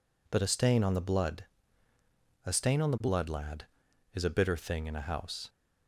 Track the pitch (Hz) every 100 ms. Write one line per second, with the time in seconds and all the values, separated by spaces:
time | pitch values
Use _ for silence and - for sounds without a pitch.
0 | _ _ _ 107 95 - 123 120 98 90
1 | 92 95 82 80 - _ _ _ _ _
2 | _ _ _ _ - - 156 143 156 127
3 | - 92 80 76 73 73 - _ _ _
4 | _ 95 85 80 92 85 - 82 78 78
5 | 73 78 - - - _ _ _